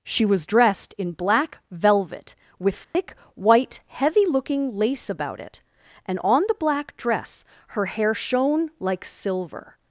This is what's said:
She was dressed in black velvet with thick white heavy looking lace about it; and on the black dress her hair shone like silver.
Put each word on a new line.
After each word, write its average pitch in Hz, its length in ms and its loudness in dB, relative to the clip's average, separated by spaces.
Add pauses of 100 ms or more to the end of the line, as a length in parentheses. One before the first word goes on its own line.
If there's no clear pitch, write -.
She - 220 0
was 196 200 2
dressed 220 520 2
in 180 140 -4
black 208 480 0 (100)
velvet 190 680 0 (240)
with 185 160 0
thick - 400 -6 (200)
white 226 520 4
heavy 339 380 2
looking 277 500 -2
lace 226 340 0
about 147 300 -6
it; - 220 -18 (460)
and 185 160 -4
on 233 240 4
the 440 80 0
black 294 420 -4
dress - 480 -2 (240)
her 202 160 -2
hair 214 300 -2
shone 294 540 0 (100)
like 185 260 -4
silver. - 680 -4 (160)